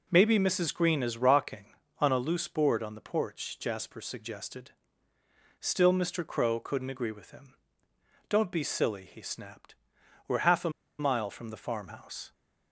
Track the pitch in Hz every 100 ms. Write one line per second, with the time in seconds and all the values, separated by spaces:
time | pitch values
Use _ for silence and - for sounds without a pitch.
0 | _ 175 208 220 190 185 170 - 170 156
1 | 120 117 127 143 - 104 98 - _ _
2 | 143 131 131 170 - - 151 113 107 107
3 | - 165 110 - - - 123 110 - 117
4 | - 120 110 104 - 127 127 _ _ _
5 | _ _ _ _ _ _ - - 180 185
6 | 175 - 160 - 117 113 - 135 131 127
7 | 117 104 - 131 135 _ _ _ _ _
8 | _ _ _ 214 190 170 143 - 127 98
9 | 92 - - - 101 104 - - _ _
10 | _ - - 127 175 175 170 - _ -
11 | 143 123 104 - 113 107 - 110 92 117
12 | - - - _ _ _ _